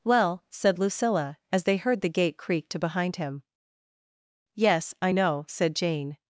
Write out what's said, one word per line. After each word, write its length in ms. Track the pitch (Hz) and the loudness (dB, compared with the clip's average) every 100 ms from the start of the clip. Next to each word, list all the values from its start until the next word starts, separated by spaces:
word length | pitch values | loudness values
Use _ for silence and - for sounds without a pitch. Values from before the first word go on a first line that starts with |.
"Well," 400 | 226 240 180 180 _ | 4 4 2 -2 _
said 300 | - 202 175 | 0 0 2
Lucilla, 580 | 196 - 233 190 139 147 _ | -2 0 0 0 -2 -8 _
as 140 | 190 | -2
they 120 | 185 196 | 0 0
heard 240 | 247 240 | 0 0
the 80 | 180 | 0
gate 280 | 175 175 - | 0 0 -2
creak 320 | - 170 - | -2 -4 -2
to 80 | 165 | -6
behind 380 | 165 180 180 175 | -4 -2 -2 -4
him. 260 | 147 139 _ _ _ _ _ _ _ _ _ _ _ | -8 -8 _ _ _ _ _ _ _ _ _ _ _
"Yes, 400 | - 214 165 - - | 0 4 4 0 -4
I 120 | 185 | 0
know," 340 | 185 185 143 151 | 2 2 0 -6
said 280 | - 165 | -2 0
Jane. 420 | 156 175 151 143 151 _ | 0 -2 -2 -6 -12 _